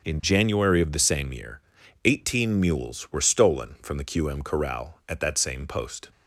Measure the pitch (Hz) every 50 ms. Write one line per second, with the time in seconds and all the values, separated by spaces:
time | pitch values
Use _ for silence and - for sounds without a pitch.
0 | _ 80 78 76 - - 92 98 110 110 104 104 101 98 90 85 85 78 73 78
1 | - - 85 73 69 65 64 58 52 57 58 - _ _ _ _ - - _ _
2 | _ 113 - - - - - 120 117 113 107 98 90 87 78 67 60 58 - -
3 | - - - 73 - - - - 113 95 76 64 57 55 - - - - 78 71
4 | 71 - - 85 78 73 69 71 71 - - 76 73 67 64 58 60 - - _
5 | _ - 80 67 78 73 69 - - - 64 65 71 69 - - 60 - - -
6 | - - _ _ _